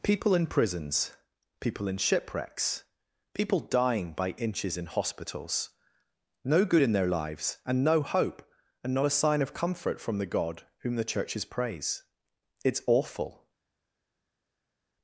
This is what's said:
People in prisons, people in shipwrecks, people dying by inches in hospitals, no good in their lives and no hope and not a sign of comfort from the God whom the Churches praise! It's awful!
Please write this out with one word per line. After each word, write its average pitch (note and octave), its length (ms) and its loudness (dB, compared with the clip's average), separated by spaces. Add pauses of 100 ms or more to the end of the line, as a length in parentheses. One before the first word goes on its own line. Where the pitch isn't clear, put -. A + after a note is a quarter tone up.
People G#3 300 4
in E3+ 140 4
prisons, F2+ 680 0 (440)
people G#2+ 280 -2
in F#2+ 100 -2
shipwrecks, - 880 -2 (500)
people G#2+ 240 0
dying A#2+ 540 0
by F#2 180 -2
inches G2+ 440 -4
in E2+ 120 -6
hospitals, - 880 -6 (680)
no D#3+ 220 4
good E3+ 160 4
in A#2+ 140 4
their F#2+ 120 4
lives D#2 600 -2
and B2+ 180 0
no D#3+ 180 4
hope - 480 -2 (320)
and C3 120 -2
not C3+ 120 2
a C#3+ 60 2
sign D3+ 320 2
of C3 120 -2
comfort - 460 -2
from G#2+ 180 -2
the G2 80 0
God E2+ 360 -2 (180)
whom A#2+ 160 -2
the A2+ 80 0
Churches - 420 -4
praise! - 580 -6 (580)
It's B2+ 240 0
awful! A#2 600 0 (1600)